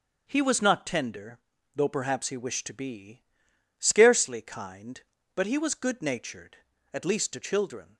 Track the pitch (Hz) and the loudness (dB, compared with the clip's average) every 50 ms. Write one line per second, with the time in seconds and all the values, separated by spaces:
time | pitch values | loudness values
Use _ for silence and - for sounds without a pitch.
0 | _ _ _ _ _ _ - 277 285 262 240 - 208 208 175 - - - - 160 | _ _ _ _ _ _ -2 0 2 2 2 4 4 4 4 4 0 -4 -2 -2
1 | 135 120 101 101 98 113 120 _ _ _ _ _ _ _ _ - 143 139 - 143 | -2 -2 -8 -10 -14 -16 -18 _ _ _ _ _ _ _ _ -2 -2 0 0 -4
2 | 123 135 135 - - - 139 123 113 127 - - - - 110 - 135 135 120 101 | -2 -2 -2 -2 -4 -8 -8 -6 -6 -6 -6 -6 -8 -10 -10 -10 -10 -10 -10 -12
3 | 98 101 113 _ _ _ _ _ _ _ _ _ _ _ _ _ - - - 208 | -16 -20 -20 _ _ _ _ _ _ _ _ _ _ _ _ _ -2 2 8 10
4 | 220 240 233 - - - 123 113 - - - 120 104 92 92 98 104 117 127 - | 10 10 10 6 0 -2 -4 -10 -10 -10 -12 -12 -10 -12 -12 -14 -14 -16 -16 -16
5 | _ _ _ _ _ _ _ - 190 202 262 302 320 302 - _ - 254 247 - | _ _ _ _ _ _ _ -2 -2 0 0 -2 -2 -2 -4 _ -2 -4 -4 -2
6 | 156 143 127 113 - - - - - - - - _ _ _ _ _ _ - 139 | -4 -4 -4 -4 -8 -14 -16 -16 -20 -20 -20 -20 _ _ _ _ _ _ -12 -4
7 | - 165 220 202 - - - 123 - - 185 202 208 165 123 104 82 92 107 | -2 0 0 0 -2 -4 -6 -10 -6 -2 -2 -2 -2 -2 -8 -16 -16 -18 _